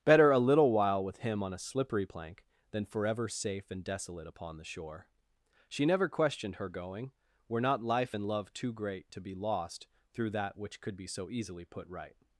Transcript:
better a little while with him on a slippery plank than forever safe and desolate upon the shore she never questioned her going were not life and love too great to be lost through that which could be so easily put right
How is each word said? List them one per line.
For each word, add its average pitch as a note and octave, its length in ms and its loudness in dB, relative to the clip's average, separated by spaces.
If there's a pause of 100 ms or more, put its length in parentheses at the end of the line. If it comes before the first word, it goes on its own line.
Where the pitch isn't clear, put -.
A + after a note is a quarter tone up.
better B2+ 280 10
a C3+ 80 6
little C3+ 320 6
while G2+ 320 4
with F#2+ 140 -6
him G#2+ 260 -2
on F#2+ 100 -4
a F2+ 60 -10
slippery A#2+ 460 -2
plank E2+ 420 -10 (260)
than G#2+ 140 -4
forever A2 420 -2
safe G2 420 -6
and F#2 140 -8
desolate F2 440 -8
upon E2 320 -12
the E2 60 -16
shore D#2+ 460 -12 (580)
she - 180 0
never F#3 220 2
questioned C3+ 480 -2
her G2 120 -6
going F#2 440 -10 (360)
were A#2 120 0
not B2+ 220 2
life A#2+ 320 0
and G#2 140 -4
love G#2 280 -2
too B2 200 -4
great G2+ 380 -6
to G2+ 100 -12
be F#2+ 120 -10
lost F#2+ 540 -4 (260)
through A2+ 180 -2
that G2+ 260 -4
which G2+ 240 -10
could G2+ 140 -8
be F2+ 120 -12
so F#2 220 -8
easily F#2+ 360 -8
put E2+ 220 -12
right E2 300 -12 (220)